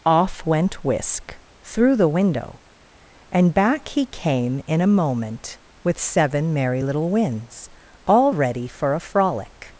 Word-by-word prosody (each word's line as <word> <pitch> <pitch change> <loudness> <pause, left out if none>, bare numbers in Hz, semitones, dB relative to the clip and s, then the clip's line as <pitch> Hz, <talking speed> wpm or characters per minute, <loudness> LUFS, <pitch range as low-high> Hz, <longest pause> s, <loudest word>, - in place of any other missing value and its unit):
Off 165 +3 +3
went 160 +4 0
Whisk - - -3 0.2
through 250 +4 +2
the 190 -8 +4
window, 180 +3 -1 0.7
and 180 -3 +4
back 245 +10 +2
he 285 -2 0
came 135 - -2
in 160 +1 0
a 180 - +3
moment 125 - 0 0.3
with 175 -1 -1
seven 155 -1 +1
merry 130 -2 -1
little 145 +5 -2
Winds, 125 - -3 0.4
all 245 +9 +6
ready 125 - -2
for 140 +3 -2
a 155 - -2
frolic. 190 0 -2
160 Hz, 140 wpm, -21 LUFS, 135-195 Hz, 0.7 s, all